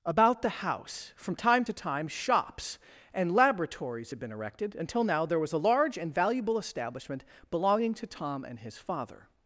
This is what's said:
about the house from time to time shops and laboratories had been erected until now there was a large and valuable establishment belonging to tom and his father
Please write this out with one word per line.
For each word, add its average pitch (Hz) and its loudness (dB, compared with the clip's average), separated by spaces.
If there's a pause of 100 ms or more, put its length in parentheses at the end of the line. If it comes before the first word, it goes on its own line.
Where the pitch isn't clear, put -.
about 220 4
the 226 2
house - -6
from - -4
time 240 4
to 226 -4
time 151 -4
shops - -2 (340)
and 180 0
laboratories 165 0
had 117 -8
been 113 -8
erected 107 -6
until 233 -2
now 165 2
there 160 2
was 156 0
a 160 0
large 247 4
and 170 -6
valuable 220 2
establishment 135 -6 (240)
belonging 208 2
to 220 -8
tom 143 -6
and 120 -10
his 110 -12
father - -8 (160)